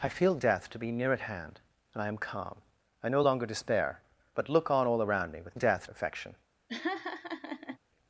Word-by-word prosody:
I 135 - +2
feel 185 +5 +4
death 125 -7 +2
to 115 - -10
be 115 0 -4
near 125 +3 +2
at 125 - -1
hand 90 -8 -8 0.3
and 110 - -4
I 105 - -1
am 105 +1 -4
calm. - - -6 0.5
I 115 - 0
no 140 +3 +5
longer 130 -4 +5
despair, 110 -2 0 0.3
but - - -2
look 160 0 +4
on 130 -2 +5
all 115 -2 +3
around 100 -6 +1
me - - -11
with - - -14
death - - +2
affection. - - -6
120 Hz, 185 wpm, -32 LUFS, 110-135 Hz, 0.5 s, no